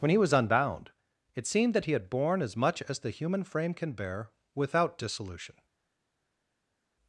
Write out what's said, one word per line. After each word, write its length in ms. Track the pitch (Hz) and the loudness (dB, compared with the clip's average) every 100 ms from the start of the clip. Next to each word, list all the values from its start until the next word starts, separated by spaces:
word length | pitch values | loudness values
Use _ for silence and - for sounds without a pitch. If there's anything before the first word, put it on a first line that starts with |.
When 80 | 143 | 4
he 80 | 202 | 4
was 160 | 180 | 6
unbound, 560 | 139 113 113 139 82 - _ _ _ _ | 4 6 4 2 -4 -12 _ _ _ _
it 100 | - | -10
seemed 300 | - 208 240 | -2 2 2
that 100 | 208 | 2
he 60 | - | 0
had 180 | 135 92 | -2 0
borne 320 | 127 151 185 | -2 0 0
as 160 | 123 110 | -2 0
much 260 | 143 170 | 0 0
as 160 | - 131 | -8 -6
the 100 | 120 | -6
human 340 | - 160 196 | -6 -4 -4
frame 300 | 180 151 170 | -4 -4 -4
can 180 | 175 165 | -4 -6
bear 380 | 107 95 95 110 _ _ - | -6 -6 -6 -10 _ _ -4
without 420 | 139 165 170 - | 0 2 0 -2
dissolution. 640 | 113 - 98 85 - _ _ _ _ _ _ _ _ _ _ _ _ _ _ _ | -8 -6 -10 -10 -14 _ _ _ _ _ _ _ _ _ _ _ _ _ _ _